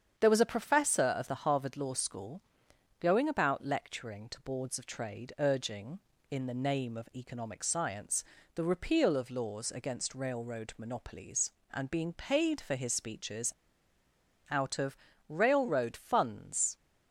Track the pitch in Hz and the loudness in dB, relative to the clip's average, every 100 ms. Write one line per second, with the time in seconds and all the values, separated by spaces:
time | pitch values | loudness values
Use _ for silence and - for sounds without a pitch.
0 | _ _ 220 214 226 233 - 294 285 - | _ _ 6 8 4 2 4 4 4 4
1 | 127 101 131 131 156 143 135 143 139 127 | 4 2 -4 -2 2 2 0 -4 -4 -2
2 | - - 98 175 _ _ _ _ _ _ | -4 -6 -12 -14 _ _ _ _ _ _
3 | 170 208 302 285 143 - 139 143 - - | 4 4 4 2 2 2 -2 -4 -4 -10
4 | 117 104 110 - - 131 131 - - - | -10 -10 -12 -12 -6 -4 -4 -6 -8 -8
5 | 113 104 123 - 143 135 123 104 107 180 | -6 -6 -12 0 2 2 -2 -8 -10 -12
6 | _ _ _ 139 127 123 135 139 123 113 | _ _ _ -4 -2 0 0 0 -2 -6
7 | 113 127 123 120 113 95 - 170 151 101 | -8 -12 -10 -8 -8 -4 -2 0 0 -4
8 | - - - - _ - 165 - - 330 | -4 -6 -6 -20 _ -2 0 0 2 4
9 | 240 139 127 127 113 104 117 127 135 120 | 6 4 0 -4 -4 -4 -6 -6 -6 -4
10 | - 131 131 120 117 113 113 - 113 123 | -6 -4 -4 -4 -6 -8 -8 -10 -8 -8
11 | - - 113 - - _ _ - 135 170 | -8 -14 -6 -2 -2 _ _ -6 -2 -2
12 | 165 - - 285 330 294 - 127 120 - | -2 -6 0 2 2 0 -4 -4 -2 -4
13 | 117 110 - 104 123 - _ _ _ _ | -4 -10 -10 -6 -6 -6 _ _ _ _
14 | _ _ _ _ - 143 135 - 139 - | _ _ _ _ -2 0 0 0 -2 -4
15 | - _ - 156 233 277 247 143 117 - | -20 _ -12 2 6 6 4 2 2 -6
16 | - 127 131 104 90 - - - _ _ | 2 2 2 -4 -8 -2 -2 -2 _ _
17 | _ | _